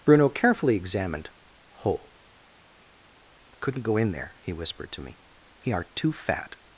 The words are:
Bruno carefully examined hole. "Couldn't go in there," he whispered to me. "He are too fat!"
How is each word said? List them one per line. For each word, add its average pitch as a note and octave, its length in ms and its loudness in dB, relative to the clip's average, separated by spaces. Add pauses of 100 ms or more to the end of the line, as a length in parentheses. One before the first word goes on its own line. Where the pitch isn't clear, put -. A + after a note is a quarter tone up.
Bruno D3 260 8
carefully E3+ 460 2
examined F2+ 540 -4 (400)
hole. - 400 -4 (1500)
"Couldn't C3 240 -6
go G#2+ 140 0
in A2 140 2
there," C2+ 300 -10
he F2+ 120 -8
whispered - 400 -10
to - 80 -14
me. C2 180 -16 (400)
"He A#2+ 140 -4
are F2 220 -4
too D#3+ 180 -2
fat!" - 440 -8 (200)